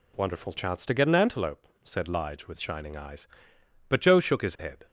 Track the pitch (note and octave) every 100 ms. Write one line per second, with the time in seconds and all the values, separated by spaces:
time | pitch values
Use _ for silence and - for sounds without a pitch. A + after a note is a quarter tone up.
0 | _ - G2 F2 - - F#2+ F2+ - B2
1 | C#3+ E3+ A3+ C3+ E2 C#2+ _ _ - -
2 | E2 E2+ D2+ D2 - D#2 - D#2 D2+ D2+
3 | C#2+ C#2+ - - - _ _ _ _ C3
4 | F3+ F#3 - C3 G2 - E2 - -